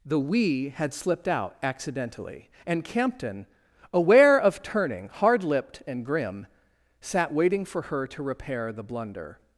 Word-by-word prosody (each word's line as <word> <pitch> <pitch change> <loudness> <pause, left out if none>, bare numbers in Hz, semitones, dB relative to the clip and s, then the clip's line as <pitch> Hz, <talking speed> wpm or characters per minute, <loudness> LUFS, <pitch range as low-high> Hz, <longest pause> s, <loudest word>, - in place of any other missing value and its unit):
The 150 +2 -1
"we" 145 - 0
had 145 +1 -5
slipped 175 +2 -3
out 175 -4 -2
accidentally, 135 -2 -7 0.2
and 170 -2 -2
Campton, 165 - -3 0.5
aware 265 +11 +9
of 200 - +2
turning 140 - -3
hard 225 - +3
lipped 145 -5 -3
and 125 -4 -7
grim, 115 - -4 0.5
sat 170 -4 -1
waiting 180 +5 +2
for 180 -3 -6
her 140 -3 -5
to 145 - -10
repair 130 -4 -6
the 115 +1 -11
blunder. 110 -2 -10
150 Hz, 145 wpm, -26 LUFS, 130-180 Hz, 0.5 s, aware